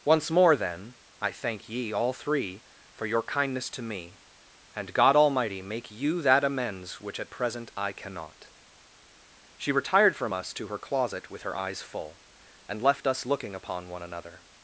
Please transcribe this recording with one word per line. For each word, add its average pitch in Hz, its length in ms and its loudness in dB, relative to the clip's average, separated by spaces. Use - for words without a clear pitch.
Once 156 280 4
more, 165 240 8
then, 98 400 -4
I 104 120 0
thank 110 380 -6
ye 113 240 -2
all 113 180 2
three 123 520 -2
for - 140 -6
your 110 160 2
kindness 135 480 -2
to - 140 -8
me: 95 360 -8
and 98 200 -8
God 131 200 6
Almighty 131 460 4
make 104 300 -8
you 147 320 -2
that 135 200 6
amends 117 560 -4
which 101 200 -6
at 107 100 -6
present 117 480 -4
I 101 160 -2
cannot! 87 560 -12
She - 140 -4
retired 180 440 4
from 113 180 -2
us 92 220 -4
to 107 140 -6
her 104 100 -4
closet 117 520 -2
with 101 120 -10
her 98 120 -4
eyes 95 280 -4
full; 80 400 -10
and 107 160 -6
left 135 240 2
us 131 200 0
looking 120 280 -2
upon 90 360 -8
one 90 120 -8
another. 87 420 -12